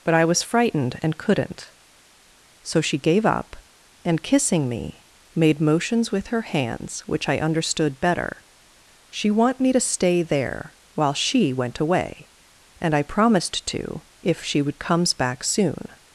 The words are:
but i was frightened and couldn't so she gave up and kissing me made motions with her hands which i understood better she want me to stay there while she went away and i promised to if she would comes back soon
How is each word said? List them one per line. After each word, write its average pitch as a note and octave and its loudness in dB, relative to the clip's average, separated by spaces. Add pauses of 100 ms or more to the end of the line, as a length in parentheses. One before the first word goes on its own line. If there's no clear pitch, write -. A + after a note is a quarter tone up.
but E3 2
i E3 6
was E3+ 2
frightened D#3 0
and D#3+ -2
couldn't - -2 (920)
so - 0
she D3+ -2
gave F3 2
up - 0 (480)
and D#3+ 0
kissing F3+ 2
me - -8 (300)
made D#3 4
motions E3+ 2
with G3 -4
her A3+ -2
hands - -4
which - -4
i C#3 0
understood D#3 -2
better F3 -2 (680)
she - -2
want A#3 2
me C4 2
to B3+ 4
stay F3 2
there - -4 (200)
while C#3+ 0
she E3 0
went B2+ -4
away D#3 -2 (500)
and D#3+ 0
i D3 2
promised G#3 0
to - -8 (200)
if E3 -2
she - 0
would C#3+ -2
comes F3 0
back B2+ -2
soon - 0 (280)